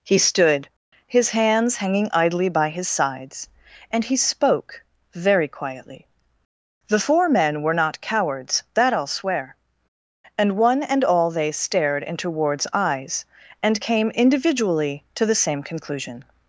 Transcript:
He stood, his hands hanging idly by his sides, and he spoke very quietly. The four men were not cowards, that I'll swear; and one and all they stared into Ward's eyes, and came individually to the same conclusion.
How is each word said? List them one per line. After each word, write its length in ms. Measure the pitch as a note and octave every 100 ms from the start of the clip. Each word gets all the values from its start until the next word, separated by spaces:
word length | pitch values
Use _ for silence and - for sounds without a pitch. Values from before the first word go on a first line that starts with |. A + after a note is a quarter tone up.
He 140 | - G3
stood, 500 | - - E3 C#3+ C#3 _ _ _
his 240 | _ B3 A#3
hands 460 | A3+ A3 A3 A#3+
hanging 340 | A#3+ G3 G3 G#3+
idly 380 | E3 E3+ F3 F#3
by 200 | D#3+ D#3
his 200 | E3 F#3
sides, 580 | - C#3 C3 C3+ - - _ _ - -
and 120 | A#3
he 140 | A3 C4
spoke 680 | - - C#4 E3 - - _ _ _
very 340 | F3 F#3 G3 D3
quietly. 600 | - C#3+ C3 - - _ _ _ _ _ _ _ _ _
The 120 | G#3+
four 300 | - D#4+ F4+
men 360 | A3 D#3 D3+
were 100 | D3+
not 260 | E3+ D#3 -
cowards, 640 | - A3 F3 C3+ C3 - -
that 180 | - B3+
I'll 140 | G#3+ C#3
swear; 500 | - F#3+ E3+ C3 - _ _ _ _ _ _ - -
and 200 | G3+ G3
one 260 | A#3 C4
and 200 | D4+ C4+
all 280 | B3+ F3 E3+
they 200 | E3 D3+
stared 540 | D3 - F#3+ D3 C#3+
into 260 | C#3+ E3+ F3+
Ward's 340 | D#3 D3+ C#3+ -
eyes, 520 | G3+ F#3 C#3 C3+ - - _ - -
and 200 | G#3+ G#3+
came 320 | - A3+ A3
individually 920 | - B3+ C4+ E4 C4 G#3 D#3+ D3 C#3+ _
to 100 | -
the 80 | A3
same 300 | A3 - D3
conclusion. 600 | C#3+ E3 - C#3+ - A#2+ - _